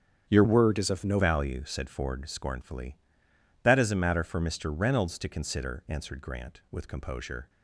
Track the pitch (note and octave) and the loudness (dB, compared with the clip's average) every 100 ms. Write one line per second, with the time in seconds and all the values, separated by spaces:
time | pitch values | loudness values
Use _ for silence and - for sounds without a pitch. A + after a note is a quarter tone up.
0 | _ _ _ G#2 G#2 A#2 A2+ G#2+ F#2+ F#2+ | _ _ _ 8 8 8 6 4 -2 -2
1 | G2 G2+ F#2 D#2 C#2+ C2 C#2+ - C2 - | 0 2 2 2 -2 -6 -8 -8 -8 -6
2 | C2+ C2 C#2+ - C2+ B1+ - B1+ B1 - | -4 -6 -10 -10 -8 -8 -10 -10 -10 -14
3 | _ _ _ _ _ _ A#2+ C3 A2 G2 | _ _ _ _ _ _ 4 4 4 2
4 | F2 E2+ D#2+ F2 E2 - D#2+ D2+ A2 C3+ | 2 0 -2 -2 -4 -4 -6 -2 0 0
5 | F2+ - - - D2 - C2 B1 - D2+ | -2 -6 -8 -8 -6 -6 -6 -10 -8 -8
6 | - C2+ C#2 B1 B1 - _ - - C#2 | -8 -12 -10 -10 -12 -18 _ -12 -8 -10
7 | - B1 - A#1+ - _ | -8 -10 -8 -12 -12 _